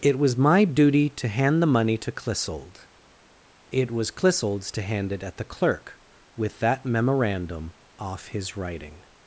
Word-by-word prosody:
It 140 -2 +4
was 140 -3 +3
my 150 +10 +6
duty 145 -2 +5
to 125 - -5
hand 135 +8 +2
the 170 - +4
money 115 -5 +3
to - - -7
Clissold; - - -6 0.8
it 130 -2 -1
was 115 -2 -2
Clissold's 105 - +1
to 110 - -5
hand 100 -1 -4
it 100 -1 -6
at 95 - -11
the - - -6
clerk, - - -3 0.4
with 110 -2 -5
that 130 +4 0
memorandum 100 -10 -1 0.2
off 95 0 -10
his 100 0 -7
writing. 80 -6 -10
115 Hz, 160 wpm, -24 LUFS, 100-135 Hz, 0.8 s, my